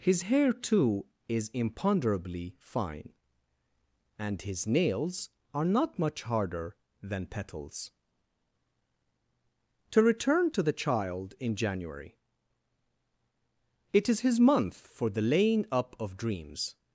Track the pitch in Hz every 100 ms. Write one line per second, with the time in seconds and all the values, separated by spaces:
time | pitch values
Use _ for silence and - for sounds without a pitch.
0 | - 180 185 269 285 - - 214 127 101
1 | - _ - 113 110 123 113 - 196 196
2 | 120 101 90 87 87 - - 127 90 76
3 | - _ _ _ _ _ _ _ _ _
4 | _ - 104 98 101 95 107 135 170 98
5 | 165 180 - _ _ 143 165 220 320 -
6 | 156 - 117 113 95 85 82 - _ _
7 | 98 98 90 107 - 80 73 - - _
8 | _ _ _ _ _ _ _ _ _ _
9 | _ _ _ _ _ _ _ _ _ 220
10 | 226 226 - 320 349 - 151 - - 117
11 | 95 92 95 - 120 104 107 95 82 71
12 | 78 _ _ _ _ _ _ _ _ _
13 | _ _ _ _ _ _ _ _ _ 202
14 | 202 220 254 233 240 277 92 - - -
15 | 117 104 110 160 214 220 - 127 123 -
16 | 110 95 113 92 76 76 - - _